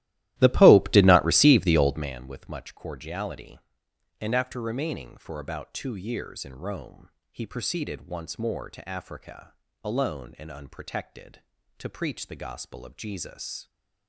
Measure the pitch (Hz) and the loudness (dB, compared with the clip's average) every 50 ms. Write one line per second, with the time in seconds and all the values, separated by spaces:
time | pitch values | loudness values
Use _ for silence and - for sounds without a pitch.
0 | _ _ _ _ _ _ _ _ 131 127 - - 196 175 110 98 - - - 107 | _ _ _ _ _ _ _ _ 4 4 8 10 10 12 12 10 8 6 4 6
1 | 92 95 90 85 - 82 - - - 151 135 101 85 92 80 78 71 71 69 76 | 8 10 8 8 6 2 2 6 6 6 6 6 4 4 4 4 4 2 0 -2
2 | 73 69 64 62 62 65 67 - - - 80 69 - - - - - 85 73 64 | -8 -8 -8 -10 -12 -14 -14 -14 -12 -12 -12 -12 -12 -14 -20 -14 -12 -12 -12 -12
3 | 71 78 85 95 107 95 - 82 57 57 57 - _ _ _ _ _ _ _ _ | -12 -10 -8 -6 -6 -8 -8 -12 -14 -18 -20 -20 _ _ _ _ _ _ _ _
4 | _ _ _ _ 107 107 120 127 127 - - 127 113 113 113 131 151 165 123 76 | _ _ _ _ -6 -2 -2 -2 -2 -4 -8 -8 -6 -6 -4 -4 -6 -6 -8 -10
5 | 64 58 - - _ - 80 76 71 78 80 76 - _ - - - 135 113 95 | -12 -16 -18 -18 _ -10 -10 -8 -8 -8 -8 -8 -10 _ -14 -10 -8 -8 -8 -8
6 | 90 113 120 98 60 50 50 - - 71 65 64 80 101 101 78 64 53 50 50 | -8 -6 -6 -6 -8 -10 -14 -14 -14 -14 -12 -10 -8 -8 -8 -8 -10 -14 -18 -20
7 | 50 _ _ _ _ _ _ - 117 - - 120 - - - - - 85 76 69 | -20 _ _ _ _ _ _ -12 -10 -8 -8 -8 -6 -6 -6 -6 -6 -6 -8 -10
8 | 76 85 87 85 82 - - - 113 117 98 71 57 50 - - - 92 95 92 | -10 -10 -10 -8 -8 -10 -8 -6 -4 -4 -4 -4 -8 -10 -14 -16 -12 -10 -10 -10
9 | - - 76 71 _ - 53 50 - - _ _ _ _ _ _ - 104 113 131 | -10 -10 -16 -14 _ -16 -18 -18 -20 -20 _ _ _ _ _ _ -8 -4 -2 -2
10 | 135 101 78 69 62 57 - - 76 80 71 71 71 69 - - 78 - - 107 | -2 -2 -4 -8 -12 -14 -16 -16 -14 -14 -14 -14 -16 -16 -16 -16 -14 -10 -10 -10
11 | - _ _ - 50 - - _ _ _ _ _ _ _ _ _ - 107 - - | -10 _ _ -20 -20 -20 -20 _ _ _ _ _ _ _ _ _ -12 -12 -8 -6
12 | 170 160 - - - _ 87 71 - 64 62 60 - _ 65 64 62 64 62 - | -6 -6 -6 -8 -14 _ -12 -12 -12 -12 -12 -14 -14 _ -16 -16 -16 -16 -16 -12
13 | - 107 101 90 - - - - - - - - - _ _ _ _ _ _ _ | -10 -8 -8 -8 -10 -12 -14 -14 -14 -12 -12 -14 -16 _ _ _ _ _ _ _
14 | _ | _